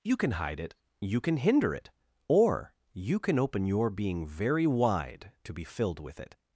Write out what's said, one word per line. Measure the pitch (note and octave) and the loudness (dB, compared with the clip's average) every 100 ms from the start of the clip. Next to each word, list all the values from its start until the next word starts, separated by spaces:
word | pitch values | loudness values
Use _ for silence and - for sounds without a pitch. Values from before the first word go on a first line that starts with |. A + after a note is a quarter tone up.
You | G#3+ B3+ | 0 0
can | E3+ | 2
hide | E2 D2+ D2+ | 0 -4 -4
it, | E2 - _ _ | -8 -12 _ _
you | F#2+ A#2 | -2 0
can | E3 D#3+ | 0 2
hinder | D3+ C#4+ A#2+ | 4 4 2
it, | C#2+ - _ _ _ - | -4 -10 _ _ _ 2
or, | E3+ A3+ C#2 - _ _ | 4 4 2 -6 _ _
you | F#2 G2 G#3 | -8 -2 -2
can | - C#3 | 2 0
open | C3+ G2+ F#2+ | 0 0 2
your | G2+ A2+ | 2 0
being | F#2+ G2+ F2 | 0 -2 -2
very | D#2 D2+ A2 D#3 | -4 -4 -2 2
wide | E3 A#2+ A#2+ F#2 C2 - - _ | 2 4 2 2 -4 -12 -20 _
to | - | -12
be | E2+ | -10
filled | D#2+ - G#2+ D#2 | -10 -2 -2 -2
with | C#2+ - | -10 -12
it. | - - _ | -16 -18 _